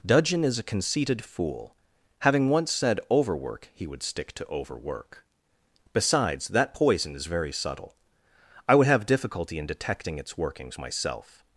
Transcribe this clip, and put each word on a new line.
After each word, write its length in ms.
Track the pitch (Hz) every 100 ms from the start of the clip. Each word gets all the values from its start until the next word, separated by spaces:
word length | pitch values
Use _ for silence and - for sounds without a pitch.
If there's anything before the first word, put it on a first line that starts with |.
"Dudgeon 400 | 95 131 160 175
is 140 | 147 117
a 60 |
conceited 600 | - 104 90 151 139 120
fool. 520 | - - 82 60 57 _ _ _ _ _
Having 300 | 139 139 135
once 220 | 156 160
said 280 | - 127 104 -
overwork, 580 | 131 120 78 65 53 -
he 120 | _
would 160 | 80 69
stick 300 | - - 73
to 120 | - -
overwork. 760 | 73 67 62 69 62 - - _ _ _ _ _ _ _
Besides 560 | 113 - 151 104 71 -
that 260 | 113 135
poison 420 | - 147 92 78
is 100 | 69
very 260 | 76 85 76
subtle; 460 | - 78 67 92 _ _ _ _ _ _ - -
I 60 |
would 120 | 139 135
have 180 | 131
difficulty 540 | 104 127 104 90 82 82
in 80 | 76
detecting 500 | 76 - 101 - 76
its 200 | 69 -
workings 420 | 78 - 64 73
myself." 680 | 64 - 76 58 - _ _